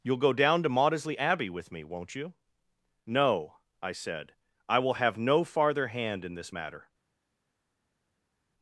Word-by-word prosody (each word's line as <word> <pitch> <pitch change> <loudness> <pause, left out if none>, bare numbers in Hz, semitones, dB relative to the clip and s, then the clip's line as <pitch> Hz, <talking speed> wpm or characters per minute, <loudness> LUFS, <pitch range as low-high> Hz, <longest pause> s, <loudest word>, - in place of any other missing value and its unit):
You'll 130 +1 0
go 140 +1 +4
down 150 +6 +4
to 155 - +2
Maudesley 150 +4 +2
Abbey 165 - +1
with 90 -1 -11
me, 80 -3 -12
won't 85 - -11
you?' 150 +6 -9 0.7
"'No,' 135 - +1 0.3
I - - -4
said; - - -9 0.3
'I - - +4
will 130 0 +1
have 115 -3 +2
no 135 +9 +3
farther 150 -4 +1
hand 110 -5 -5
in 90 - -10
this 85 -1 -12
matter. - - -10
130 Hz, 155 wpm, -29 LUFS, 100-150 Hz, 0.7 s, go